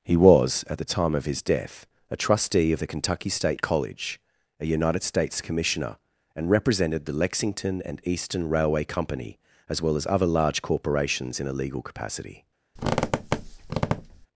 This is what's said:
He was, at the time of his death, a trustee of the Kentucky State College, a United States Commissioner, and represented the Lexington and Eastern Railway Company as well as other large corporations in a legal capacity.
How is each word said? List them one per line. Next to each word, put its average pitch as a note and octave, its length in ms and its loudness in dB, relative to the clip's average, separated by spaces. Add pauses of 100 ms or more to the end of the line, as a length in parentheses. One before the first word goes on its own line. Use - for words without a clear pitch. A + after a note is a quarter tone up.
He F2 140 2
was, E2 500 8
at D2+ 120 -6
the - 60 -4
time E2 300 0
of C#2+ 120 -2
his C#2 160 -4
death, - 440 -2 (240)
a - 60 -6
trustee F2+ 560 2
of D#2+ 100 -2
the D#2+ 80 -4
Kentucky - 420 -4
State D#2 320 -2
College, B1+ 580 -4 (420)
a D#2 60 -4
United D#2+ 360 2
States - 380 -2
Commissioner, E2 560 -4 (380)
and E2 160 -2
represented F#2 560 2
the D2 60 -6
Lexington F#2 680 -2
and - 220 -10
Eastern F2+ 420 -4
Railway D#2 380 2
Company B1+ 540 -6 (280)
as D#2 140 -4
well D#2+ 140 2
as D2 100 -2
other F#2 220 2
large D#2+ 340 2
corporations D2 760 -2
in C#2 80 -4
a C2+ 60 -4
legal C2+ 280 -4
capacity. - 640 -12 (1900)